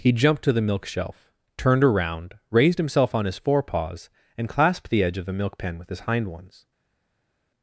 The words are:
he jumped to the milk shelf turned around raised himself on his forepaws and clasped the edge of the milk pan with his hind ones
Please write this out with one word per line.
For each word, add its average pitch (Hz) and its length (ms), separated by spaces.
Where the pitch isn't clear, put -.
he 127 100
jumped 143 340
to 139 80
the 113 100
milk 101 240
shelf - 440
turned 131 240
around 85 500
raised 143 300
himself 143 360
on 107 120
his 92 120
forepaws 85 720
and 117 100
clasped 165 420
the 104 140
edge 87 140
of 90 80
the 95 80
milk 98 240
pan 85 200
with 85 120
his - 180
hind 117 220
ones 85 360